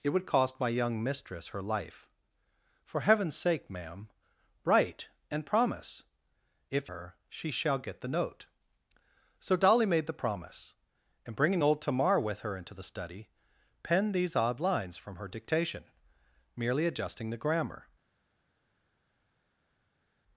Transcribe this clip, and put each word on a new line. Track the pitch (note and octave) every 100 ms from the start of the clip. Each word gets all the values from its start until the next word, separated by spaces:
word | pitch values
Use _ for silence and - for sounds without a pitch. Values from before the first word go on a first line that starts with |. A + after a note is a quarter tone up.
It | C#3+
would | F3+
cost | F#3 C#3 C3 -
my | A#2+
young | A#2+ A#2+ A2+
mistress | A#2 C#3+ - F2 -
her | G2+
life. | G2 G#2+ D#2+ - - _ _ _ _ _ _ _
For | - D3
Heaven's | C#3 G#3+ F3
sake, | - F3 E3 -
Ma'am, | F#2 E2 F2 A2 _ _ _ _ _
write, | D#3+ G#3+ G2 - - _ _
and | D3+
promise, | D3+ G#3+ A#3+ F2+ - - _ _ _ _ _ _ _
if | C#3 -
her, | F2 F2 - _
she | - D#3+
shall | - D3+ C3+
get | G#2 F#2
the | B2+
note.' | D#3 B2+ - - _ _ _ _ _ _ _ _ _
So, | - F3+
Dolly | F#3+ A#3+ G#3+
made | E3 D3+
the | D3
promise, | A#2+ G2 - - - _ _ _ _ _
and | - A2
bringing | D#3+ F#3+
old | D3 D3+
Tamar | - B2+ D#3 F#3+
with | G#2+ G2+
her | A2 F#2+
into | F2
the | F2+
study, | - - E2+ F#2 A2 _ _ _ _ _
penned | - F3 G#3+
these | F#3 F3+
odd | - A2+ B2
lines | F3+ D3+ F#2 -
from | - F#2
her | G2
dictation, | - - D#3+ E3+ - - _ _ _ _ _ _ -
merely | A#2+ C3+ E3+
adjusting | C#3 F#2 - A2+
the | A2+
grammar. | D3 E3 A#2+ - - _ _ _ _ _ _ _ _ _ _ _ _ _ _ _ _ _ _ _ _ _ _ _ _